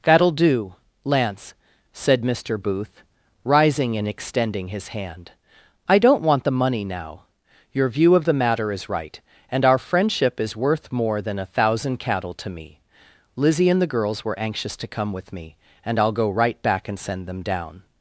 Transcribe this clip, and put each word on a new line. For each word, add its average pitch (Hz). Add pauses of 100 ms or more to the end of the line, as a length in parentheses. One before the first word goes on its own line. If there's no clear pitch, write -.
"That'll 165
do, 135 (260)
Lance," 123 (400)
said 131
Mister 120
Booth, 98 (400)
rising 139
and 104
extending 104
his 98
hand. 90 (560)
"I 196
don't 240
want 151
the 143
money 127
now. 85 (460)
Your 135
view 160
of 175
the 160
matter 117
is 98
right, 82 (320)
and 135
our 131
friendship 175
is 110
worth 139
more 110
than 101
a 95
thousand 117
cattle 92
to -
me. 80 (520)
Lizzie 156
and 180
the 180
girls 110
were 104
anxious 110
to -
come 104
with 92
me, 80 (260)
and 113
I'll 110
go 110
right 113
back 98
and 101
send 92
them 90
down." 87 (200)